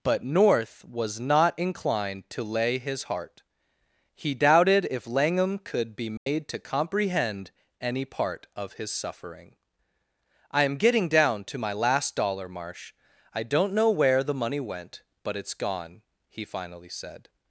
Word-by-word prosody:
But - - +1
North 160 - +4
was 110 -2 -4
not 150 +7 +4
inclined 105 - -3
to 120 - -5
lay 115 +3 0
his 135 0 -4
heart; - - -7 0.7
he 150 - -3
doubted 170 +8 +6
if 130 -2 -5
Langham 175 +11 +1
could 115 - -4
be 115 -1 -5
made 140 +8 -4
to - - -6
comprehend 150 - -1 0.3
any 125 +2 -2
part 135 - -5
of - - -8
his - - -6
suffering. - - -8 0.9
"I 145 0 +4
am 140 0 -1
getting 230 -5 +5
down 150 -10 +4
to 130 +6 -8
my 105 -3 -3
last 125 +7 +1
dollar, 95 -2 -2
Marsh. 90 -1 -11 0.4
I 110 - -3
don't 165 - +1
know 220 +1 +5
where 130 -9 +4
the 145 - -2
money 135 +1 -2
went, 90 -9 -9 0.2
but 105 -1 -4
it's 100 - -5
gone," 90 0 -6 0.3
he 110 - -9
finally 90 -2 -10
said. - - -11
130 Hz, 155 wpm, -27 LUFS, 105-155 Hz, 0.9 s, doubted